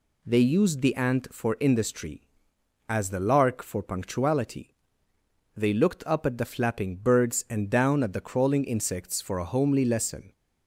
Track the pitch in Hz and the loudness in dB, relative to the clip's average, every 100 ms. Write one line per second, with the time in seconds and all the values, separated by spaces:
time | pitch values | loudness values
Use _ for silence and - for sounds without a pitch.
0 | _ _ - 120 123 175 208 143 131 - | _ _ 0 4 4 4 2 2 0 2
1 | 127 127 - - 113 110 143 117 104 - | 0 0 -2 -6 -4 0 2 2 0 -6
2 | 80 71 _ _ _ _ _ _ - 110 | -12 -12 _ _ _ _ _ _ -4 -4
3 | 98 95 98 143 127 127 - 104 - 92 | -2 -2 2 4 2 0 -8 -8 -6 -8
4 | - - 135 151 110 - - _ _ _ | -6 -2 0 0 -4 -10 -18 _ _ _
5 | _ _ _ _ _ - 107 104 170 - | _ _ _ _ _ -2 0 4 2 0
6 | - 160 139 120 120 - 117 - 95 92 | -4 -2 -2 -4 -6 -2 -2 -2 -6 -2
7 | 117 123 120 - - 110 101 120 135 147 | 4 4 4 -2 -4 -4 0 2 2 2
8 | 113 92 - 127 135 143 135 113 - 90 | 0 -4 -4 0 2 0 0 -4 -2 -6
9 | - - - 92 85 127 143 135 123 113 | -6 -10 -4 -4 -2 0 2 2 2 0
10 | - - 98 _ _ _ | -2 -8 -16 _ _ _